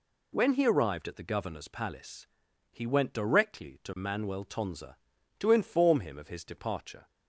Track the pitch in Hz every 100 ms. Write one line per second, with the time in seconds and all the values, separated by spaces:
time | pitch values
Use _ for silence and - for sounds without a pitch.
0 | _ _ _ - 262 254 269 165 113 87
1 | - - 87 107 92 78 - - 107 73
2 | - - - _ _ _ _ - 117 139
3 | 135 117 107 175 214 - 76 67 - 92
4 | 98 104 104 95 101 - 101 80 65 -
5 | _ _ _ _ 214 226 - 165 175 147
6 | 87 71 71 87 - 85 117 95 - -
7 | _ _